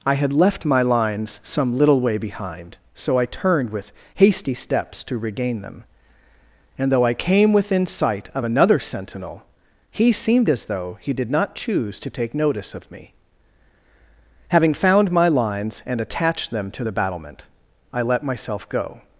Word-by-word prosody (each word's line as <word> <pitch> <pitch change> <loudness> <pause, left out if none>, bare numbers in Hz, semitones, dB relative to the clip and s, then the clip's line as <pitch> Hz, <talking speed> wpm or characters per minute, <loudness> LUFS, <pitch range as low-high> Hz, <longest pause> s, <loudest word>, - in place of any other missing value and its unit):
I 140 0 +3
had 140 0 0
left 180 +4 +3
my 135 -4 +4
lines 110 -4 0
some 130 -5 0
little 145 -1 +5
way 120 -4 0
behind, 95 -5 -9 0.2
so 130 - 0
I 125 - +2
turned 150 -1 0
with 105 -1 -8 0.2
hasty 195 -9 +4
steps - - -4
to 125 - -5
regain 115 0 -4
them; 100 - -14 0.9
and 135 0 0
though 125 -2 +4
I 120 0 +2
came 200 - +4
within 195 -3 +2
sight 105 - -2
of 135 -3 -3
another 135 - +4
sentinel, - - -8 0.5
he 235 +2 +3
seemed 230 +2 +3
as 130 -8 +1
though 90 -4 -6
he 140 - -3
did 125 -2 -4
not 155 +7 0
choose 115 - -3
to - - -7
take 120 -2 -5
notice 150 -1 -2
of - - -14
me. - - -18 1.4
Having 165 -3 +5
found 195 +4 +4
my 175 0 +4
lines 110 -7 -1
and 125 -2 -4
attached 165 +8 -1
them 100 -4 -4
to 120 - -8
the 110 -2 -3
battlement, 90 -7 -5 0.5
I 120 - 0
let 125 +2 0
myself 120 -7 -5
go. - - -5
125 Hz, 170 wpm, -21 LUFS, 110-165 Hz, 1.4 s, little